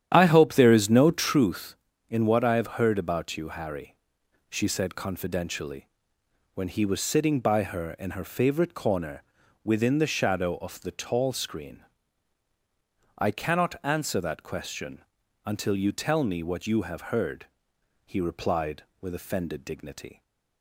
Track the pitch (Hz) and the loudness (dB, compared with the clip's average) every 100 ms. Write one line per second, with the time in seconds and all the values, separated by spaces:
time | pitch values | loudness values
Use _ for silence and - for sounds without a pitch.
0 | _ 160 185 160 151 - 120 113 101 117 | _ 6 8 8 8 8 8 8 8 6
1 | 156 160 - 151 104 - - - _ _ | 6 4 0 2 2 0 -14 -20 _ _
2 | _ 113 107 117 120 117 104 - 117 101 | _ -2 2 4 4 2 -2 0 0 2
3 | 87 85 78 - 78 82 80 71 - _ | -2 -4 -6 -10 -10 -10 -10 -10 -14 _
4 | _ _ _ _ _ - 101 - 92 - | _ _ _ _ _ -4 -2 0 -4 -4
5 | 98 90 92 90 82 - 73 69 _ _ | -8 -6 -4 -4 -4 -6 -8 -10 _ _
6 | _ _ _ _ _ - 90 107 104 95 | _ _ _ _ _ -8 -6 -2 0 0
7 | - 156 151 143 110 107 95 92 82 - | 0 0 2 0 0 0 -2 -6 -8 -8
8 | 92 87 87 - 127 147 170 - 120 92 | -10 -8 -10 0 0 2 -4 -2 -2 0
9 | 78 71 _ _ _ _ - 110 117 147 | -4 -12 _ _ _ _ -2 2 2 2
10 | 151 - 113 92 90 85 92 - 90 - | 0 0 0 0 -2 -4 -10 -10 -12 -12
11 | - 123 131 123 - 80 69 64 _ _ | -4 -2 -2 -4 -8 -10 -12 -18 _ _
12 | _ _ _ _ _ _ _ _ _ _ | _ _ _ _ _ _ _ _ _ _
13 | _ - 107 - - 170 175 - 139 156 | _ -2 -2 -2 -2 0 -2 -4 -4 -2
14 | - 104 85 73 - 90 - - 73 67 | -2 -4 -4 -8 -8 -10 -8 -10 -12 -14
15 | _ _ _ _ 107 107 117 98 101 101 | _ _ _ _ -8 -4 -2 0 0 -2
16 | - 160 120 87 82 90 - 110 85 80 | -2 0 0 -4 -4 -6 -2 -2 -2 -10
17 | - 117 82 64 - _ _ _ _ _ | -4 -4 -4 -8 -18 _ _ _ _ _
18 | _ 98 85 - 104 85 78 76 _ _ | _ -4 -4 -2 -2 0 -2 -8 _ _
19 | 95 87 - 98 82 73 69 76 73 - | -10 -10 -6 -4 -4 -8 -10 -12 -12 -16
20 | - - _ _ _ _ | -18 -20 _ _ _ _